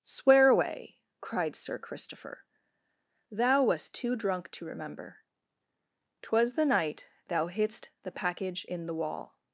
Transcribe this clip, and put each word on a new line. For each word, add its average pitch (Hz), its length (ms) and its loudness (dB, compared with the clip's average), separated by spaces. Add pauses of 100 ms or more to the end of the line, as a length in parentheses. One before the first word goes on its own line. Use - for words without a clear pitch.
"Swear 269 440 6
away!" - 500 2 (240)
cried 170 340 -2
Sir - 220 -4
Christopher; - 680 -8 (840)
"thou 254 340 2
wast 180 300 2
too 240 220 -2
drunk 190 360 -2
to - 140 -10
remember. 160 540 -10 (1000)
'Twas 233 320 2
the 311 120 0
night 175 440 0 (180)
thou 165 200 -2
hidst 214 420 -4 (140)
the 180 80 -8
package 180 540 -6
in 170 200 -6
the 165 80 -6
wall." 160 460 -6 (140)